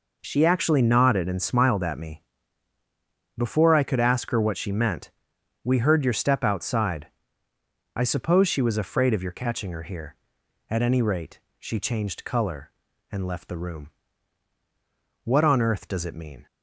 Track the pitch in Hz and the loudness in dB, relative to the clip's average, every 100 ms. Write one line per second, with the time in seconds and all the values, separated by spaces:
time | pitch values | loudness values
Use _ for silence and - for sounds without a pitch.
0 | _ _ - 143 160 180 - 143 117 120 | _ _ -4 2 2 2 2 2 4 6
1 | 127 101 87 92 - 123 127 101 87 71 | 4 4 0 -2 0 2 2 2 -2 -4
2 | 80 78 _ _ _ _ _ _ _ _ | -10 -12 _ _ _ _ _ _ _ _
3 | _ _ _ - 120 151 165 156 135 120 | _ _ _ -6 -2 2 4 4 2 0
4 | 120 127 - 117 107 98 104 98 117 82 | 2 0 0 0 0 -2 -4 0 0 -2
5 | - _ _ _ _ _ 123 127 127 156 | -10 _ _ _ _ _ 0 2 4 2
6 | 131 113 - 139 113 98 - 117 104 80 | 2 0 -2 0 0 -2 -2 -2 -2 -4
7 | - _ _ _ _ _ _ _ _ - | -10 _ _ _ _ _ _ _ _ -4
8 | 123 139 - 180 196 - 120 104 98 139 | -2 -2 2 2 4 2 0 0 -2 0
9 | 131 104 90 - 127 117 95 85 80 90 | 2 0 -4 -6 -6 -6 -8 -8 -8 -10
10 | 78 _ _ _ _ _ _ 113 120 127 | -10 _ _ _ _ _ _ 0 2 2
11 | 110 92 80 - _ _ - 110 - 113 | 2 -2 -6 -16 _ _ -6 -6 -2 -2
12 | 104 - - 123 104 73 69 _ _ _ | -4 -6 -4 -2 -2 -4 -12 _ _ _
13 | _ 98 92 90 - 85 87 80 73 _ | _ -6 -4 -6 -6 -6 -6 -8 -12 _
14 | _ _ _ _ _ _ _ _ _ _ | _ _ _ _ _ _ _ _ _ _
15 | _ _ 113 135 156 131 113 104 - 90 | _ _ 0 2 4 2 2 0 -2 -6
16 | 85 73 78 65 - _ | -4 -8 -12 -14 -20 _